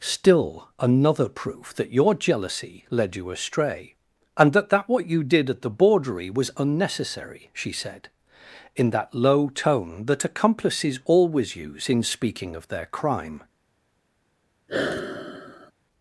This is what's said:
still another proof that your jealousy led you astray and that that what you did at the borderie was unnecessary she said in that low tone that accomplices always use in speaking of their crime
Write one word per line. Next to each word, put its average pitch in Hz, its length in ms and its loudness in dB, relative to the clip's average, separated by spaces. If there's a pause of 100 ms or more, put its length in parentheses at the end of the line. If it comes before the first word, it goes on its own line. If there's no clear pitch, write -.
still 139 640 2 (100)
another 131 500 4
proof - 460 -12
that - 160 -4
your 156 240 4
jealousy 92 720 -4
led 101 280 -2
you 92 140 -8
astray 92 640 -6 (420)
and 147 160 6
that 202 160 2
that 202 180 2
what 233 200 0
you 165 180 0
did 139 240 2
at 127 120 -6
the 123 80 -4
borderie 120 640 2
was 123 240 -2
unnecessary - 960 -4
she - 200 -8
said - 360 -12 (680)
in 120 140 2
that 107 220 -2
low 139 360 4
tone 107 560 -2
that 139 180 0
accomplices 175 800 0
always 160 520 2
use 73 320 -10
in 120 140 4
speaking 98 520 -4
of - 140 -16
their 82 160 -8
crime 82 580 -4 (2500)